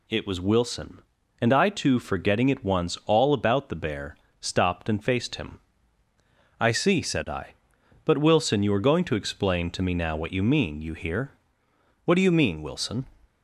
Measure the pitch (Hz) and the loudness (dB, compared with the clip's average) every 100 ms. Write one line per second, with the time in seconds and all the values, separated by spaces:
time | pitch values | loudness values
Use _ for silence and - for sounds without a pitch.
0 | _ 110 101 90 92 113 120 - 76 - | _ -4 -2 -4 2 2 0 -6 -12 -18
1 | _ _ _ _ 117 135 190 202 147 123 | _ _ _ _ 2 4 2 2 0 0
2 | - 95 92 104 131 131 98 92 87 - | 0 -2 0 2 2 0 0 0 -2 -8
3 | - 107 139 139 110 131 - 82 78 71 | 0 2 4 2 2 0 -2 -8 -6 -8
4 | 71 - _ _ - - 92 87 - 104 | -10 -16 _ _ -4 0 0 0 -4 -4
5 | - 123 - - - - _ _ _ _ | -2 -2 -4 -12 -14 -16 _ _ _ _
6 | _ _ _ _ _ _ 113 117 196 175 | _ _ _ _ _ _ 0 2 2 0
7 | - 85 76 69 - _ _ _ _ _ | 0 -6 -4 -8 -10 _ _ _ _ _
8 | - 143 151 160 - 107 101 101 117 165 | 0 2 4 4 2 0 2 2 2 2
9 | 175 107 - - 98 87 87 - 92 87 | 0 -2 -4 -2 0 0 -2 -2 -2 -2
10 | 80 78 80 92 104 151 92 76 80 80 | -2 -4 -4 -2 0 0 0 -6 -10 -8
11 | 82 92 135 _ _ _ _ _ _ _ | -6 -6 -6 _ _ _ _ _ _ _
12 | - 175 190 165 127 78 76 64 - 107 | 0 4 4 4 2 0 -10 -8 -6 -6
13 | 135 _ _ _ | -8 _ _ _